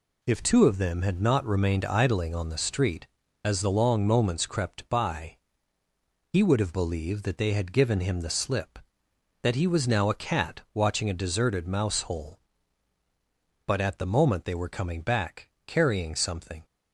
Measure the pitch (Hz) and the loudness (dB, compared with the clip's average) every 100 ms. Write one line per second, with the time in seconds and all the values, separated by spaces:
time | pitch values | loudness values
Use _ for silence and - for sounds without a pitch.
0 | _ _ - 110 - 247 170 95 92 87 | _ _ -2 -2 4 6 6 4 -2 0
1 | 98 87 110 135 123 98 98 98 98 101 | -2 0 2 2 2 2 2 2 0 2
2 | 127 101 82 82 82 78 - - 127 73 | 2 2 -2 -4 -4 -4 -6 0 0 -2
3 | - _ _ _ 104 98 101 98 120 113 | -12 _ _ _ -4 0 2 2 4 2
4 | 101 117 104 82 - - 87 - - 120 | 4 4 2 -2 -4 -4 -6 -8 -4 -2
5 | 104 78 80 - _ _ _ _ _ _ | -2 -6 -12 -16 _ _ _ _ _ _
6 | _ _ _ 180 202 123 95 92 85 85 | _ _ _ 2 4 4 2 0 -2 -2
7 | 80 104 101 - 110 104 90 110 127 101 | -4 -4 -6 -2 0 0 0 2 2 2
8 | 90 90 82 - - 123 - - - _ | 0 -4 -4 -4 -4 -6 -6 -18 -20 _
9 | _ _ _ _ 120 123 180 170 123 107 | _ _ _ _ -2 0 2 2 2 2
10 | 101 - - 165 85 - _ 107 104 - | 2 0 -2 -2 -2 -8 _ 0 0 0
11 | 107 90 92 87 123 95 82 98 107 - | -4 -2 -4 0 0 -2 -4 -2 -2 -4
12 | - 82 76 85 _ _ _ _ _ _ | -4 -8 -8 -18 _ _ _ _ _ _
13 | _ _ _ _ _ _ - 98 98 - | _ _ _ _ _ _ -4 0 0 -2
14 | 92 117 160 92 - 87 87 - 90 85 | -2 2 2 0 -4 -6 -6 -6 -6 -4
15 | 82 120 82 - - _ - 165 156 98 | -2 -2 -2 -10 -20 _ -4 0 2 0
16 | 82 76 - 82 - 80 - _ _ | -4 -4 -4 -6 -10 -16 -16 _ _